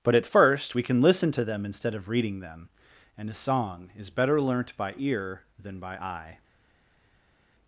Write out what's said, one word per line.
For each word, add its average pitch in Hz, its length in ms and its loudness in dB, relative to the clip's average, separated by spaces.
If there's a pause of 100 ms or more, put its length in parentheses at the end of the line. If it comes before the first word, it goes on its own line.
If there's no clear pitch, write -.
But 120 120 4
at 117 100 6
first 139 500 4
we 120 100 0
can 123 180 4
listen 170 320 6
to - 100 0
them 104 220 -4
instead 101 280 -4
of 98 160 -10
reading 110 300 -2
them, 85 300 -16 (480)
and 107 120 -10
a 107 60 -10
song 98 640 -2
is 101 120 -14
better 143 320 2
learnt 123 360 -2
by 98 200 -4
ear 104 440 -4 (200)
than 95 180 -12
by 92 160 -10
eye. 85 440 -10 (1300)